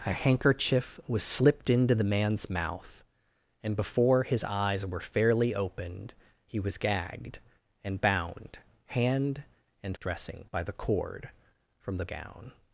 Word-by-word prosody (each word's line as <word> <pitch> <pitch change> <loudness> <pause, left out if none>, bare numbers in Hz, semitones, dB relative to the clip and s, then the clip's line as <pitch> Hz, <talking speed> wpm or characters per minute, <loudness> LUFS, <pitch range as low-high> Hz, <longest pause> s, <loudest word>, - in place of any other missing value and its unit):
A - - -3
handkerchief 135 -1 +1
was 115 -4 +1
slipped 145 +1 +7
into 125 0 +4
the 110 -2 0
man's 105 +1 +1
mouth, 85 -5 -7 0.6
and 105 - -5
before 125 +5 +2
his 125 -4 +2
eyes 100 -1 -3
were 90 -2 -7
fairly 115 +4 +1
opened 95 +2 -8 0.3
he 110 - -6
was 100 0 0
gagged 100 -4 -5 0.4
and 95 -1 -7
bound 95 -5 -2 0.3
hand 135 +3 -2 0.4
and 95 -2 -8
dressing - - -3
by - - -4
the - - -9
cord - - -5 0.5
from 95 - -8
the 90 -1 -6
gown. - - -14
105 Hz, 135 wpm, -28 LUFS, 100-125 Hz, 0.6 s, slipped